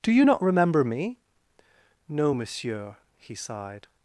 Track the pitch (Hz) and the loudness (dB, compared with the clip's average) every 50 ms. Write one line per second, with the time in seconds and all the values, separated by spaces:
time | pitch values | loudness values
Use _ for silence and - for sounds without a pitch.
0 | - 220 233 254 294 285 262 - 185 185 180 180 175 175 156 156 131 120 113 127 | 0 4 4 6 6 6 4 4 2 2 2 4 2 4 4 2 2 2 -2 -4
1 | 170 226 247 _ _ _ _ _ _ _ _ _ _ _ _ _ _ _ _ _ | -6 -8 -8 _ _ _ _ _ _ _ _ _ _ _ _ _ _ _ _ _
2 | _ - 147 147 151 147 139 120 117 - - - - 120 110 104 104 104 101 _ | _ -8 -4 0 0 0 0 -2 -4 -8 -10 -8 -8 -8 -8 -8 -10 -14 -16 _
3 | _ _ _ _ _ - 113 - - - 113 104 101 98 101 104 - _ _ _ | _ _ _ _ _ -18 -16 -14 -12 -12 -10 -10 -10 -12 -14 -16 -20 _ _ _